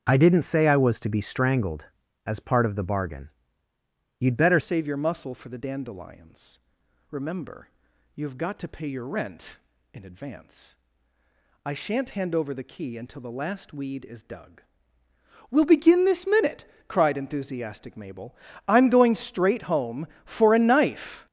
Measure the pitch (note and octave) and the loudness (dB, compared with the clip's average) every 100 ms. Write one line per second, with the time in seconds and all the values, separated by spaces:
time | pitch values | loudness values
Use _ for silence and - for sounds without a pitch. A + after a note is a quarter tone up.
0 | - C3+ E3+ F3 - D#3+ D#3 C#3+ C3 A2+ | 2 6 6 6 2 2 4 4 2 0
1 | - G#2+ - - C3 C3+ G2 D#2 - _ | -2 -4 -4 0 0 2 -2 -6 -12 _
2 | _ _ - G#2+ - B2 A#2 G2+ F#2 G2 | _ _ -8 -8 0 2 2 -2 -2 -4
3 | F2+ C#2 C#2 _ _ _ _ _ _ _ | -4 -10 -16 _ _ _ _ _ _ _
4 | _ _ B2+ A#2+ E3 F3 - E3 D3 C#3+ | _ _ -2 2 4 4 2 -4 -2 -2
5 | D#3 E3+ C3+ B2 A#2+ A#2+ C3+ C3+ B2 F#2+ | -4 -4 -10 -12 -14 -10 -8 -8 -10 -12
6 | E2+ E2 E2 - - _ _ _ _ _ | -14 -18 -20 -20 -20 _ _ _ _ _
7 | _ C#3+ C#3+ F3+ C3+ - - _ _ _ | _ -10 -8 -8 -10 -14 -20 _ _ _
8 | _ - D3 B2+ E3+ G3+ F3+ - D3+ C3 | _ -10 -10 -6 -8 -6 -12 -10 -8 -8
9 | B2 G3+ A2 E2+ - - _ _ _ A2 | -8 -6 -8 -10 -20 -20 _ _ _ -18
10 | F#2+ F2+ C#3 G2+ - - - _ _ _ | -18 -14 -14 -14 -18 -20 -20 _ _ _
11 | _ _ _ _ _ _ C#3+ C#3+ - A#3 | _ _ _ _ _ _ -10 -10 -4 -4
12 | C4+ G3+ F3+ E3 C#3+ C3 B2+ - C#3+ A#2 | -4 -6 -2 -2 -2 -6 -10 -10 -8 -8
13 | A#2+ C#3+ A#2+ B2 D#3 G3 - C#3+ C#3 C3+ | -12 -12 -10 -8 -6 -8 -12 -10 -8 -8
14 | G#2+ A#2 _ F2+ D#2+ E2+ _ _ _ _ | -12 -18 _ -16 -16 -20 _ _ _ _
15 | _ _ _ - - C#4 D4+ E4 D#4+ F4+ | _ _ _ -20 -2 0 6 6 8 6
16 | F#4 F4+ F#4+ G#4+ G4+ - - _ _ F#3+ | 4 2 2 2 2 -4 -20 _ _ 2
17 | D#3 C#3 C3+ D3 C3 B2+ A2 G#2 A#2+ - | 2 2 -6 -6 -6 -8 -8 -12 -16 -16
18 | G2 F#2+ A2 _ - - - A3+ C4 B3 | -14 -14 -16 _ -20 -10 2 4 6 6
19 | A#3+ A3+ - - F#3 A#3+ - D#3 A#2+ A#2+ | 4 2 -4 0 2 0 -2 -2 -2 -8
20 | E3 - - - A3 A3+ A#3 C#4 F3 G#2 | -10 -14 -20 4 6 6 6 4 4 -2
21 | - - _ | -16 -18 _